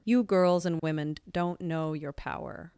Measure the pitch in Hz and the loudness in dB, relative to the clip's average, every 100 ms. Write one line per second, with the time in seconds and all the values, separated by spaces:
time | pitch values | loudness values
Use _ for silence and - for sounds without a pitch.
0 | - 247 208 185 180 180 180 165 160 156 | 4 2 4 4 6 4 2 0 0 -2
1 | 151 151 - 175 175 175 175 165 156 156 | -4 -8 -6 -4 -2 -4 -4 -2 -2 -4
2 | 147 - - - - - 170 | -8 -8 -8 -8 -8 -12 -16